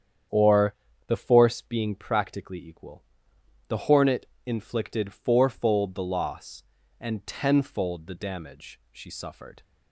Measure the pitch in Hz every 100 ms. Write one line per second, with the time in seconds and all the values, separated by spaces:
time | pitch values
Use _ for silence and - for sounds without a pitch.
0 | _ _ _ 107 104 104 104 _ _ _
1 | _ 117 - 120 117 - _ 117 107 98
2 | - 110 101 101 - 90 82 80 71 82
3 | _ _ _ _ _ _ _ 113 - 147
4 | 139 127 - _ - 113 - 117 107 113
5 | 101 - - 120 135 - 113 104 101 92
6 | 92 92 78 73 - - _ _ _ _
7 | 117 107 - - 139 143 139 - 92 87
8 | 82 87 101 90 76 71 - - _ -
9 | 90 - 82 - - - _ _ _